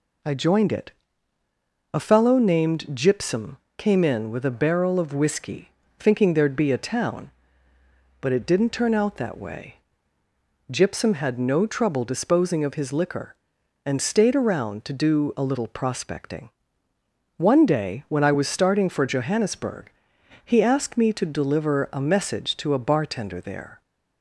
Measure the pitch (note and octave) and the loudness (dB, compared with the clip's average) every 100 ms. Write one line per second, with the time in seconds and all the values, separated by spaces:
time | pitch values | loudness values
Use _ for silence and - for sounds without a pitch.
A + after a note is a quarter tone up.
0 | _ _ D3+ C#3 D#3+ G3+ G3 G#2+ - _ | _ _ -6 -2 2 2 2 0 -8 _
1 | _ _ _ _ _ _ _ _ _ - | _ _ _ _ _ _ _ _ _ -6
2 | - A3 A#3 C4 G#3+ E3 D#3+ D#3+ - B2+ | 4 4 6 4 4 2 2 -2 -6 0
3 | E3 G3+ - A#2+ G#2 C#3 _ - G#3+ F#3+ | 2 2 -4 -6 -8 -16 _ -4 2 4
4 | E3 A#2 A2 A#2+ C3+ A#2 D3 F3 F3+ F#3 | 4 0 -2 -4 -4 0 0 2 0 0
5 | D#3+ C#3+ D3+ - - - - _ _ _ | -2 0 -2 -2 -10 -12 -14 _ _ _
6 | A3 G#3+ G3 D#3 D3 C3 D3 B2 - A#3+ | 2 4 4 4 2 2 0 0 -2 -4
7 | D#3+ A2 - _ _ _ _ _ _ _ | -4 -6 -14 _ _ _ _ _ _ _
8 | _ _ C3+ B2+ G#2+ F#3 A#3 - A#3 G#3+ | _ _ -2 -2 2 2 2 0 0 2
9 | G#3 - A2 F2 F#2 D#2+ - - _ _ | 0 -4 -10 -8 -12 -12 -14 -20 _ _
10 | _ _ _ _ _ _ - B2+ F#3+ - | _ _ _ _ _ _ -10 2 2 2
11 | A3+ D#3+ C#3+ A#2+ B2+ C#3+ G#3+ - - C#3 | 0 0 -2 -2 0 2 0 0 -2 0
12 | A#2 C3 - F3 F3+ E3 D3 D3 C3 C#3+ | -4 -6 0 2 2 0 -2 -4 -4 -2
13 | F3+ A#2 - - _ _ _ _ C#3+ C3+ | -2 -6 -12 -20 _ _ _ _ -4 -2
14 | - - A3+ C#4 A#3 E3+ A2 G2+ - C3+ | 0 4 4 4 0 0 -4 -6 -10 -2
15 | D#3 D3+ D3 - C3+ B2+ A2+ - C3 B2 | 0 2 0 -2 -4 -2 -6 -4 -4 -4
16 | - D#2 - - - _ _ _ _ _ | -10 -12 -10 -14 -14 _ _ _ _ _
17 | _ _ _ - E3+ C#4+ C#4+ C3 G2 G#2+ | _ _ _ -2 4 4 4 2 -2 -8
18 | - D3 D3 C#3+ C#3 - F#3 G3+ F#3 - | -4 2 2 2 0 0 0 2 0 0
19 | C3+ C3 A#2+ G#3+ G3+ - G#2 G#2+ - _ | -2 -2 -2 -2 -2 -4 -8 -10 -20 _
20 | _ _ _ - - A#3 G#3+ C#4 - - | _ _ _ -20 0 2 4 0 -2 0
21 | A3+ G#3+ E3+ D3+ C#3 D3+ D3+ C#3+ - - | 0 0 -4 -2 0 0 0 -2 -2 -4
22 | C#3 G3 - G#2+ - - D3+ C3+ A#2+ D3+ | 0 0 0 -8 -6 -6 -2 -2 0 0
23 | D#3 - G2+ F2+ G2 F#2 - - _ _ | 0 -8 -8 -10 -10 -12 -14 -20 _ _
24 | _ _ | _ _